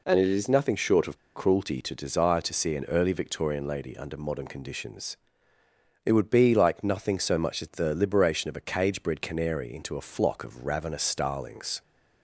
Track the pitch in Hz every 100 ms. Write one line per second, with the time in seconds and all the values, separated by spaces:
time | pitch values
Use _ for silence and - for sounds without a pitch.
0 | - 92 95 98 104 135 - 101 - 92
1 | - 69 _ - 98 95 - 65 - -
2 | 71 82 85 85 - 85 85 73 - 85
3 | 90 87 - - 78 73 71 71 65 -
4 | 71 73 76 73 65 69 65 65 - 50
5 | - - _ _ _ _ _ _ _ _
6 | - 110 98 120 123 110 87 - 101 95
7 | - 95 - 85 78 - - - 80 78
8 | 98 101 87 78 78 71 - 92 95 98
9 | - 78 - 82 82 78 62 71 - 71
10 | - - 85 - 58 60 65 76 80 73
11 | - - 69 67 60 55 - - _ _
12 | _ _